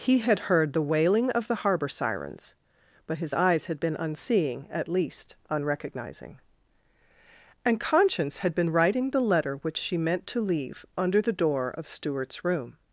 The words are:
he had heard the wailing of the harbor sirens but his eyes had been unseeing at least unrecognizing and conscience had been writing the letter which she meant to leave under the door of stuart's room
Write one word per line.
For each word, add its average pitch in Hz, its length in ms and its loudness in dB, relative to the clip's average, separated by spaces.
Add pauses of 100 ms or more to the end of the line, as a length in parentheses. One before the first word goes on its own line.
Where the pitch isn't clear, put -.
he 254 160 4
had 220 320 2
heard 156 240 4
the 160 80 2
wailing 165 520 2
of 233 140 -2
the 226 140 -2
harbor 190 260 0
sirens 76 680 -6 (500)
but 160 140 -6
his 156 160 -4
eyes 175 320 4
had 156 160 -6
been 160 160 -2
unseeing 156 760 -2
at 170 160 -4
least 170 480 -4 (140)
unrecognizing 143 880 -6 (1300)
and 226 160 2
conscience 311 560 2
had 170 180 -2
been 170 160 2
writing 208 400 2
the 269 80 0
letter 165 380 2
which 156 200 -6
she - 200 -4
meant 165 300 0
to - 120 -4
leave 165 460 -2 (120)
under 190 240 2
the 220 120 0
door 143 380 0
of - 140 -10
stuart's - 600 -6
room 147 320 -2 (160)